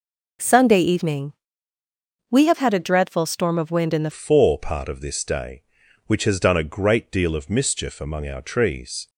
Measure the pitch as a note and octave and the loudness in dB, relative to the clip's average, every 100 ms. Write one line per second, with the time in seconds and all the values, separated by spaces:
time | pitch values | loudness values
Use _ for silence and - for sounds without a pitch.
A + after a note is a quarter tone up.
0 | _ _ _ _ - A#3+ B3+ G3 E3 F3+ | _ _ _ _ 2 4 6 4 4 0
1 | E3 C#3+ C#3 _ _ _ _ _ _ _ | -2 -4 -8 _ _ _ _ _ _ _
2 | _ _ _ B3 D#4 E4 C4 G3 D#3+ F#3 | _ _ _ 4 4 2 2 0 0 0
3 | F#3 F3+ D#3+ - F3 E3+ D#3 E3+ E3 D#3 | 2 -2 -4 -2 -2 -2 -2 -2 0 -2
4 | D#3 - - D3+ G2+ C#2 - D2 C2+ C2+ | -2 -8 2 4 4 2 -4 -6 -6 -10
5 | C#2+ - - D2 B1 B1+ _ _ _ _ | -10 -10 -6 -6 -6 -16 _ _ _ _
6 | _ G#2+ A2 F#2+ F#2+ F2 D#2 - G2+ A2+ | _ 0 0 2 2 2 -2 -2 0 0
7 | _ G2 E2+ D#2 C#2+ A2 C#3 - - - | _ -2 -2 -2 -4 -4 -2 -4 -8 -10
8 | C#2+ D2+ D2 C2 - A#2+ G#2+ C2 A#1+ - | -8 -8 -8 -10 -8 -2 -2 -2 -12 -14
9 | - | -14